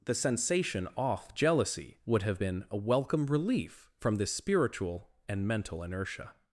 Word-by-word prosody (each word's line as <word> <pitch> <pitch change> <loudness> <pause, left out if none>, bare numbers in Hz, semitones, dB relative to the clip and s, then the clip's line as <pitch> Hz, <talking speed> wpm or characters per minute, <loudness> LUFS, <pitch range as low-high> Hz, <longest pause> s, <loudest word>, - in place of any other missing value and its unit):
The 125 - 0
sensation 120 - +2
off - - -2
jealousy - - +2
would 115 -3 +3
have 100 -3 -1
been 95 0 -3
a 105 - -4
welcome 130 +7 +2
relief 165 - 0
from 115 -3 +1
this 105 -1 0
spiritual 95 - 0 0.2
and 100 -1 -2
mental 100 -7 -2
inertia. 90 +2 -7
110 Hz, 145 wpm, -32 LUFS, 95-135 Hz, 0.2 s, would